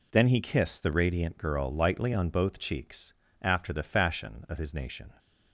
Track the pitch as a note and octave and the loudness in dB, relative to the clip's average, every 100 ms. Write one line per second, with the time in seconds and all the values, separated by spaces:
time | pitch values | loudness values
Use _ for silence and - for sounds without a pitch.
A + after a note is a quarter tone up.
0 | _ - B2 B2+ - - F2 - E2+ D#2 | _ 4 6 4 2 2 2 0 0 2
1 | F2 F2 E2 - D#2+ C#2+ C2+ D2+ E2+ F2+ | 2 2 -2 -2 -4 -2 -2 2 2 2
2 | B2 A2+ F2 F2 F#2+ - - D2 - - | -2 0 0 2 0 -2 -6 -6 -6 -12
3 | - _ _ _ - F#2 - D2+ - G#2+ | -12 _ _ _ 0 0 0 -6 -2 0
4 | F2 - G#1+ G#1+ - - D2+ D#2 C2 - | 0 -2 -10 -16 -10 -6 -6 -6 -8 -12
5 | - - _ _ _ | -16 -20 _ _ _